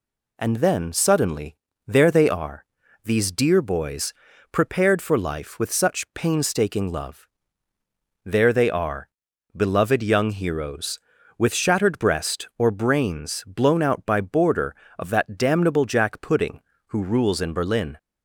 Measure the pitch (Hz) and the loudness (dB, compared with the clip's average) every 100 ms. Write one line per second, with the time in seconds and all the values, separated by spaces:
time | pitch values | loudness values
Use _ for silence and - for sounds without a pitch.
0 | _ _ _ _ 113 113 170 123 85 82 | _ _ _ _ -2 2 2 0 -4 -2
1 | - 196 101 76 73 _ _ _ - 120 | 2 2 2 -2 -10 _ _ _ 0 4
2 | 160 165 151 87 76 69 _ _ _ _ | 4 6 4 2 -6 -12 _ _ _ _
3 | - 113 98 87 143 190 117 87 76 71 | -2 0 0 -2 2 2 2 -2 -2 -6
4 | - _ _ - _ - - - 190 190 | -10 _ _ -20 _ -2 -2 2 2 2
5 | - 139 82 76 - - 113 - 185 - | 0 0 0 -6 -10 -6 -4 0 -2 -2
6 | - - 165 156 147 - 107 107 95 82 | -12 -6 -2 -2 -2 0 0 0 -4 -6
7 | 67 - _ _ _ _ _ _ _ _ | -10 -14 _ _ _ _ _ _ _ _
8 | _ _ 92 107 117 120 120 87 80 69 | _ _ -2 2 4 4 2 0 -4 -6
9 | - _ _ _ _ 82 98 101 107 131 | -12 _ _ _ _ -2 0 2 2 0
10 | 107 104 107 98 92 80 73 71 - - | 2 2 0 -2 -4 -4 -6 -8 -10 -12
11 | _ _ _ - 117 - - 180 202 160 | _ _ _ -2 0 2 0 2 0 2
12 | 107 78 - - - - 117 101 117 143 | 0 0 -4 -8 -12 0 0 2 0 2
13 | 117 78 76 - - 95 135 165 147 127 | 0 -4 -8 -10 -10 0 2 4 0 -2
14 | - 104 95 151 170 120 69 - - - | 0 -2 0 0 2 2 -2 -6 -18 -14
15 | 87 107 - 98 127 160 170 147 127 120 | -2 -2 -2 -2 0 2 2 2 0 0
16 | 107 - - 156 76 - _ _ _ 110 | 0 -4 -2 -2 -2 -6 _ _ _ -6
17 | 92 120 113 85 85 82 87 113 80 73 | -2 0 0 0 -4 -4 -2 -2 -4 -10
18 | _ _ | _ _